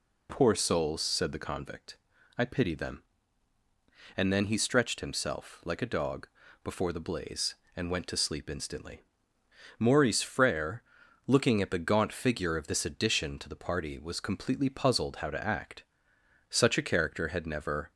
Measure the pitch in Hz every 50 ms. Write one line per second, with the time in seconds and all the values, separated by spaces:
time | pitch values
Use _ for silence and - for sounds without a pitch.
0 | _ _ _ _ _ - - - 143 113 101 - - - 98 85 80 73 80 80
1 | - - - - 90 78 71 78 - - 73 71 - - - - _ - - _
2 | _ _ _ _ _ _ _ - 123 - - - 123 90 80 71 73 65 65 -
3 | _ _ _ _ _ _ _ _ _ _ _ _ _ _ _ _ _ _ _ -
4 | - - - - 98 95 95 101 101 98 110 101 - - - 123 117 - - -
5 | 78 71 69 - - 73 71 76 - - - - - 82 85 - - - - 82
6 | 76 69 67 67 - _ _ _ - - - _ _ - - - 98 87 82 82
7 | 80 - 87 73 - - - - - - - _ _ _ _ 85 87 85 90 90
8 | 85 - - - - - 82 73 - - 76 73 - - - 69 - - - -
9 | _ _ _ _ _ _ _ _ _ _ _ - - - - _ 110 117 135 151
10 | 143 117 - - - - - - 127 127 87 78 78 78 117 117 _ _ _ -
11 | - _ _ _ _ - 127 139 - 143 113 101 95 - - 87 82 - 104 107
12 | 90 80 - - - 127 117 - 92 85 80 80 73 - 92 - - 87 71 _
13 | 104 110 - - 82 73 71 71 - - 76 - - - 87 90 80 73 69 65
14 | 71 82 85 - - - 95 - - - 135 - 143 131 135 - - 135 117 -
15 | 78 71 - - - 76 71 - - 104 107 71 - _ - - - _ _ _
16 | _ _ _ _ _ _ _ _ _ _ - - 123 117 - - 147 - - 87
17 | 78 80 - - 82 80 92 87 80 80 76 76 - 78 73 73 73 - _